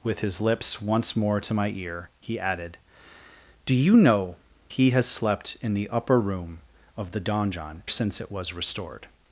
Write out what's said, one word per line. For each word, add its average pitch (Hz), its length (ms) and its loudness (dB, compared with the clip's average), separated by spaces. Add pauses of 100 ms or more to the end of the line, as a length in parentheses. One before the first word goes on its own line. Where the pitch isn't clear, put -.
With 110 180 -2
his 101 200 -2
lips 113 400 0
once 110 340 0
more 104 260 0
to - 120 -4
my 104 160 0
ear, 90 400 -8 (100)
he 113 200 -6
added: 87 380 -4 (880)
"'Do 131 100 2
you 165 220 6
know 104 400 6 (340)
he 131 200 4
has 123 160 4
slept - 560 -2
in 110 120 0
the 101 180 -2
upper 120 280 4
room 90 380 -4 (380)
of 95 160 -8
the 104 80 -4
donjon 90 680 -2
since - 320 -2
it - 100 -10
was 92 240 -6
restored? 85 540 -8 (240)